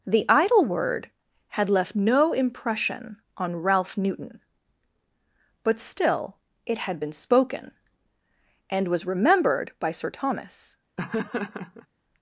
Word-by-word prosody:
The 215 +2 +2
idle 400 +8 +6
word - - -3 0.4
had 205 -2 -1
left 190 -2 +1
no 250 +10 +4
impression 240 -3 -2 0.2
on 175 -3 -4
Ralph 190 +2 +1
Newton; 195 -1 -4 1.2
but 225 0 +1
still 340 - 0 0.3
it 230 -1 -3
had 180 -5 -5
been 150 0 -6
spoken, 255 - +1 1.0
and 190 -2 -1
was 175 -1 -1
remembered 280 - +3
by - - -1
Sir - - -2
Thomas. 275 -1 -4
220 Hz, 110 wpm, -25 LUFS, 190-265 Hz, 1.2 s, idle